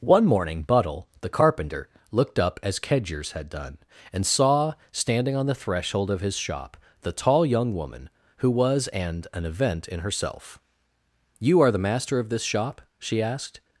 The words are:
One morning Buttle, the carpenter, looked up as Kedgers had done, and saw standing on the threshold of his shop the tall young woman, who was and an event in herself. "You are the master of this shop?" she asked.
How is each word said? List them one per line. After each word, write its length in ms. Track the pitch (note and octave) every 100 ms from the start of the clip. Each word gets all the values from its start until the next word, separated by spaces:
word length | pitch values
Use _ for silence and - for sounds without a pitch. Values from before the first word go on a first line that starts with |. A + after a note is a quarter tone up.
One 220 | A#2+ F#3+
morning 380 | G#3+ G2 E2+ D#2+
Buttle, 440 | D2+ B2 F#2+ D2 - _
the 80 | F#2
carpenter, 580 | - D#3 - D#2 D2 C#2 _ _
looked 300 | G#2+ C#3 -
up 200 | F2+ -
as 160 | G2+ -
Kedgers 540 | - C#3 F2+ D2+ D2
had 180 | - D2
done, 260 | D2+ C#2 C#2+ _ - -
and 140 | F#2
saw 480 | G2 - C3+ C#3+ D#3 D3+ _
standing 440 | - - A#2 B2+
on 100 | C3+
the 80 | C#3
threshold 560 | C3+ - F2+ - G2+ G2
of 120 | F#2+
his 140 | G2
shop 400 | - - D2 C2 - _ _
the 100 | F2
tall 340 | - B2+ D3
young 300 | D#3+ A#2 B2
woman, 340 | F#2+ C#2+ A#1+ C2 _ _ _
who 120 | B2+
was 380 | A#2+ B2+ C#3 B2
and 400 | F#2+ F2 E2 -
an 140 | F2
event 420 | E2 E2 C3 E2 -
in 120 | F2
herself. 600 | G2 - - - - - _ _ _ _ _ _ _ _
"You 220 | A#2+ F3+
are 80 | C3+
the 160 | G2+
master 320 | G2 B2 - B2+
of 120 | A2
this 120 | A2+
shop?" 400 | - G#2+ A#2+ - _ _
she 240 | - A2
asked. 400 | A2 C#3 - - _ _